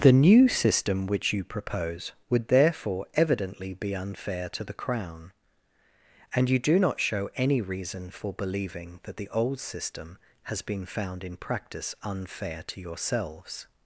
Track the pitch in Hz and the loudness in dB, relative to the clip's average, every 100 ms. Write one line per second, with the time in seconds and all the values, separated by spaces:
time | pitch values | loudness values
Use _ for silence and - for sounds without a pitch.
0 | 135 131 151 226 262 - 110 - - 95 | 10 10 10 10 8 4 2 2 0 0
1 | 95 101 - 101 90 107 - 101 85 85 | 0 -2 -2 -4 -4 -8 -6 -4 -4 -6
2 | - _ _ 123 113 127 156 160 104 95 | -12 _ _ 0 4 6 6 2 -4 -4
3 | - - 160 131 95 - 95 92 101 95 | -2 0 2 2 -2 -6 -10 -6 -4 -4
4 | 98 - - 90 90 - 101 - - 120 | -6 -8 -6 -6 -6 -8 -10 -6 -4 -4
5 | 90 82 85 _ _ _ _ _ _ _ | -6 -12 -18 _ _ _ _ _ _ _
6 | _ _ - - 127 127 147 180 170 - | _ _ -4 0 2 2 4 4 2 0
7 | - 104 98 - 131 135 95 95 90 95 | -4 -2 -4 -2 0 2 0 -6 -6 -8
8 | 90 - 104 92 98 98 95 87 85 87 | -10 -8 -8 -4 -4 -2 -4 -8 -14 -14
9 | - 98 101 113 120 135 - 87 - - | -14 -10 -4 0 0 -2 -8 -8 -8 -10
10 | 80 90 _ _ - 107 - 101 92 - | -14 -18 _ _ -8 -8 -4 -6 -6 -6
11 | 95 90 92 90 - 120 _ 82 - - | -6 -6 -10 -10 -6 -6 _ -10 -10 -8
12 | 107 95 92 - 95 80 - - 87 82 | -8 -6 -8 -8 -8 -8 -12 -12 -10 -8
13 | - 120 85 78 - - - _ | -4 -4 -4 -10 -14 -16 -16 _